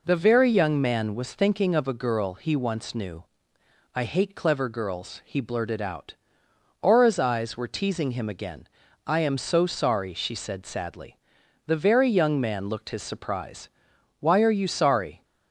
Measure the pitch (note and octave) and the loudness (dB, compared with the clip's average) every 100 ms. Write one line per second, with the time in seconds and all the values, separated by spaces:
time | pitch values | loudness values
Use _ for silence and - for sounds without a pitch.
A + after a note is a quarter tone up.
0 | - F3 F#3+ A#3+ C4 G#3+ D#3 D3 B2+ A#2 | 0 2 6 6 6 4 4 2 2 0
1 | G#2+ G#2+ B2+ - G3+ G3+ F#3+ E3 C3+ A#2+ | -2 -4 -8 0 0 2 0 2 0 -2
2 | B2 A2+ F#2+ F#2+ D#3+ D3 B2 A2 - A#2 | 0 0 0 -4 -2 0 0 -4 -6 -6
3 | F#2+ E2 - _ _ _ _ _ _ B2+ | -6 -8 -16 _ _ _ _ _ _ -6
4 | A2+ E3+ G3+ - E3 C#3 B2+ A#2 G#2 F2+ | -2 -2 -2 0 0 0 -2 -4 -4 -6
5 | F#2+ - _ C#3+ A#2 A#2+ A2 A2 G2+ E2 | -10 -18 _ -6 -2 -4 -2 -2 -4 -6
6 | - - _ _ _ _ _ _ E3+ A#3 | -14 -20 _ _ _ _ _ _ 2 6
7 | A#3+ F#3 B2+ A#2 A#2 - A#2+ - G3 F3+ | 4 2 0 0 -4 -6 -8 -4 -4 -2
8 | C#3 B2 G#2+ F#2+ F#2+ D2 - _ _ _ | -2 -2 -6 -6 -10 -10 -18 _ _ _
9 | - D#3+ D#3 C3+ - E3+ F3 - C#3 G#2+ | -4 0 0 -2 0 2 2 0 0 0
10 | F#2+ E2+ - A2+ - F#2+ - G2+ F2 F2 | -2 -6 -8 -8 -8 -8 -6 -6 -6 -10
11 | C#2+ _ _ _ _ _ - D#3+ F#3 A#3+ | -18 _ _ _ _ _ -4 0 4 4
12 | C4 G3+ D3+ D3 A#2 G2+ G2+ G#2+ - G#2+ | 4 4 2 2 0 -2 -4 -6 -6 -10
13 | - G#2+ - G2 E2+ - - _ _ _ | -8 -10 -6 -6 -6 -16 -20 _ _ _
14 | _ _ D3 F#3+ A3+ G#3 F#3 - D3 A#2+ | _ _ 2 4 4 2 -2 2 4 4
15 | E2+ E2+ _ _ _ | 0 -12 _ _ _